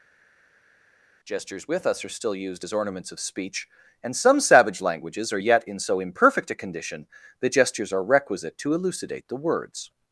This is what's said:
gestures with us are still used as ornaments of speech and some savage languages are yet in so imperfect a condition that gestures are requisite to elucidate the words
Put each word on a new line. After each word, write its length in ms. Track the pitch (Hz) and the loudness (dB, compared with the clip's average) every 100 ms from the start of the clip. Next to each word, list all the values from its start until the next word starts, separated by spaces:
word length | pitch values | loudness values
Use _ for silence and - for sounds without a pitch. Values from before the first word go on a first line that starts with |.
| _ _ _ _ _ _ _ _ _ _ _ _ | _ _ _ _ _ _ _ _ _ _ _ _
gestures 440 | - 98 - 95 - | -8 -8 -6 -12 -6
with 180 | 175 131 | -2 0
us 180 | 101 | -2
are 40 | 98 | -6
still 260 | - 113 | -6 -4
used 300 | 98 95 90 | -4 -6 -8
as 100 | 87 | -4
ornaments 400 | 107 104 92 87 | -4 -4 -6 -12
of 80 | 85 | -12
speech 480 | - - 95 - - _ _ _ | -10 -8 -8 -8 -12 _ _ _
and 140 | 120 127 | -8 2
some 240 | 240 285 | 4 4
savage 400 | - 139 107 92 | 8 8 8 0
languages 520 | 92 82 82 104 117 | -2 -2 -8 -8 -4
are 60 | 101 | -2
yet 300 | 104 117 - | 4 4 2
in 140 | 98 | -8
so 200 | - 95 | -2 -2
imperfect 500 | 92 90 262 - - | -2 4 4 4 -6
a 40 | |
condition 540 | - 98 82 - 80 76 - - _ | -8 -8 -8 -10 -12 -14 -20 -20 _
that 120 | 131 | 0
gestures 400 | 131 123 - 98 | 4 2 0 -2
are 120 | 95 | -2
requisite 520 | 95 139 135 95 80 - | 4 2 2 -6 -6 -6
to 160 | 143 | -2
elucidate 540 | 165 185 175 - 67 _ | -2 -2 -6 -10 -10 _
the 80 | 123 | -6
words 540 | 160 104 55 - - _ _ | -2 -2 -4 -14 -16 _ _